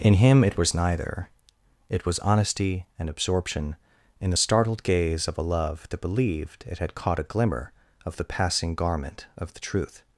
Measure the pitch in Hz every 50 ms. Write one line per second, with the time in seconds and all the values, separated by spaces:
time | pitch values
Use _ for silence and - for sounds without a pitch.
0 | - 107 101 92 117 131 135 139 110 101 - - 87 - - 85 87 87 87 85
1 | - - - - 90 - _ _ _ _ _ _ _ _ _ _ _ _ - 92
2 | - 87 85 - - 98 104 107 101 - - - 98 95 92 92 92 _ _ -
3 | - 80 78 - - - 92 92 90 - - 76 76 73 76 - _ _ _ _
4 | _ _ _ _ 101 95 90 - - - 110 113 113 113 113 110 _ - 92 87
5 | 85 80 82 80 - - 80 - 80 85 87 85 80 76 76 - - - - -
6 | - 85 95 120 131 107 82 78 76 76 - _ - - 87 - 85 80 - -
7 | - 92 87 80 76 _ - 104 120 107 71 60 - - _ _ _ _ _ _
8 | _ 90 - - - - - - 95 87 - - - 85 82 - 85 85 85 76
9 | 69 67 - - - - _ - - 80 _ - - - - 98 78 - - -
10 | _ _ _